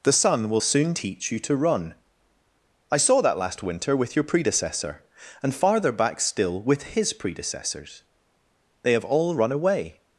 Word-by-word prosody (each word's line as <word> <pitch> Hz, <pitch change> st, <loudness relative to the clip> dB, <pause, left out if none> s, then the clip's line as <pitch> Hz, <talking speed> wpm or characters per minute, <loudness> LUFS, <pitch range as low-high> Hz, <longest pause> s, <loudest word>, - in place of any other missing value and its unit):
'The 140 Hz, -, +5 dB
sun 110 Hz, -4 st, +4 dB
will 110 Hz, 0 st, +1 dB
soon 150 Hz, +8 st, +2 dB
teach 100 Hz, -, -5 dB
you 115 Hz, -, -3 dB
to 145 Hz, +6 st, -1 dB
run! 135 Hz, -, -1 dB, 1.0 s
I 150 Hz, -, +3 dB
saw 260 Hz, -, +6 dB
that -, -, +2 dB
last 95 Hz, +1 st, -5 dB
winter 95 Hz, +10 st, -2 dB
with 125 Hz, -2 st, -3 dB
your 150 Hz, -, +3 dB
predecessor, 165 Hz, +3 st, -1 dB, 0.4 s
and 135 Hz, -1 st, -2 dB
farther 205 Hz, +7 st, +3 dB
back -, -, -1 dB
still 90 Hz, +1 st, 0 dB
with 140 Hz, +4 st, -1 dB
his 220 Hz, -2 st, +1 dB
predecessors! 95 Hz, -5 st, -7 dB, 0.8 s
They 120 Hz, -, +3 dB
have 115 Hz, -, +1 dB
all 165 Hz, +4 st, +1 dB
run 115 Hz, -5 st, +1 dB
away! 185 Hz, +8 st, -1 dB
140 Hz, 165 wpm, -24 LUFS, 110-165 Hz, 1.0 s, saw